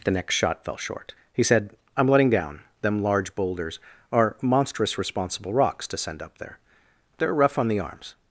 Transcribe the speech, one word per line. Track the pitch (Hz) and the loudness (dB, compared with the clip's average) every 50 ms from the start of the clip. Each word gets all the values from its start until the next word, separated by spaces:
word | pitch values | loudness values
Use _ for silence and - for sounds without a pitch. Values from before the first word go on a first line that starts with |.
| _ | _
The | 104 | 0
next | 95 92 - - - | -2 -2 -2 -4 -2
shot | - - 85 82 - _ | 0 0 0 -2 -4 _
fell | - - | -10 -10
short. | - - - - - - - - _ _ _ | -8 -8 -10 -10 -10 -12 -16 -20 _ _ _
He | _ - 117 | _ 0 2
said, | - 120 110 104 101 - _ _ _ _ | 4 4 2 2 -2 -14 _ _ _ _
"I'm | - 131 | 0 4
letting | 131 139 139 139 127 | 6 6 6 6 6
down; | 113 98 80 73 73 76 - _ _ _ | 4 2 0 -4 -10 -14 -18 _ _ _
them | - 107 104 104 | -2 0 0 0
large | 101 104 101 98 95 - _ | 2 2 2 2 0 -2 _
boulders | - 95 92 90 87 85 82 82 - - - - _ _ _ | -4 -4 -2 -2 -4 -6 -8 -8 -12 -18 -20 -20 _ _ _
are | - 120 113 107 - - | 2 2 2 2 0 -2
monstrous | - 127 127 135 135 - - - 110 - - | 0 2 4 2 2 0 0 -2 -2 -2 0
responsible | - 95 - - 101 92 87 - - 101 92 104 | -4 -6 -4 -4 -6 -6 -6 -6 -8 -8 -2 2
rocks | 135 131 90 - - - | 2 2 2 0 -6 -10
to | - - | -8 -8
send | 92 - - 78 78 | -8 -8 -8 -10 -10
up | 80 - _ | -14 -16 _
there, | _ - - - _ _ _ _ _ _ _ _ _ _ _ _ | _ -14 -14 -14 _ _ _ _ _ _ _ _ _ _ _ _
they're | _ 160 165 185 | _ -2 0 2
rough | 147 139 139 - | 2 2 2 4
on | 143 123 | 0 0
the | 113 107 101 | 0 0 -2
arms." | 85 - - - - - - _ _ _ | -4 -6 -12 -16 -18 -20 -20 _ _ _